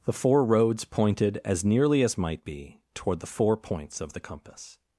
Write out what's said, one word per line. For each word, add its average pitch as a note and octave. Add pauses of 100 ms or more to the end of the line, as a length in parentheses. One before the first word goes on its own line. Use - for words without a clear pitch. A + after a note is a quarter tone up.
The B2
four C3+
roads A2+
pointed G#2
as F2+
nearly C3+
as A#2
might E2
be C#2+ (140)
toward F2
the -
four A2
points D2+
of D2+
the -
compass. - (180)